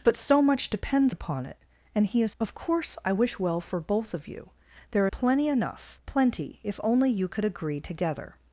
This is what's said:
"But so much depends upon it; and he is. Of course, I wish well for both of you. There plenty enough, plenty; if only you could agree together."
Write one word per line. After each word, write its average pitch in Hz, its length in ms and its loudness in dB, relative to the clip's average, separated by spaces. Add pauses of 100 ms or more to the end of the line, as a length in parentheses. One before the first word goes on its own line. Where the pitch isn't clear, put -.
"But 226 140 4
so 285 240 4
much 277 300 2
depends 269 420 2
upon 135 340 -6
it; 143 120 -12 (360)
and 208 140 2
he 233 160 2
is. 220 180 0
Of - 140 -4
course, - 500 -2
I 190 80 0
wish 233 260 0
well 175 220 0
for 175 180 -6
both 208 340 -2
of 151 140 -8
you. - 240 -14 (400)
There 202 160 2
plenty 269 420 2
enough, 226 580 -4
plenty; 247 560 0
if 202 180 -6
only 254 300 2
you 185 160 0
could 202 180 -2
agree 156 360 -4
together." 160 560 -4 (160)